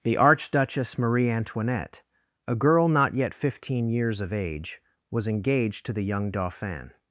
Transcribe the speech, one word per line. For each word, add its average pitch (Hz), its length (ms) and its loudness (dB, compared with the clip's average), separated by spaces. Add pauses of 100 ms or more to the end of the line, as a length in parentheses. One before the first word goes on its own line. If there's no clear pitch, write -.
The 113 140 0
Archduchess 139 800 2
Marie 120 320 2
Antoinette, 113 720 -4 (460)
a 123 80 0
girl 160 320 4
not 147 260 2
yet 127 220 -2
fifteen 127 520 -2
years 113 320 0
of 98 140 -4
age, 87 480 -6 (300)
was 113 160 -2
engaged 110 580 0
to 117 80 -4
the 101 100 -2
young 101 280 -2
dauphin. 90 600 -6 (180)